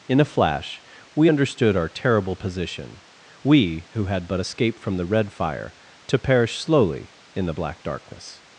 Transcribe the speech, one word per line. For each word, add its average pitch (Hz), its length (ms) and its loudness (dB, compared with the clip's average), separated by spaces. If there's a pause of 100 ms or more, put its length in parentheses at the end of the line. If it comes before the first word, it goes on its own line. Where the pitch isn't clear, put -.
In 131 120 4
a 151 60 6
flash, 78 560 -2 (340)
we 160 140 6
understood 131 500 2
our 82 120 0
terrible 101 460 0
position, 87 640 -8 (420)
we 101 480 2
who 104 160 -2
had 92 200 -2
but 92 140 -2
escaped 113 400 -4
from 98 180 -4
the 90 80 -2
red 104 260 0
fire 67 440 -6 (320)
to 131 120 0
perish 123 400 2
slowly 101 540 0 (220)
in 95 100 -2
the 82 80 -4
black 78 320 -8
darkness. - 600 -12 (160)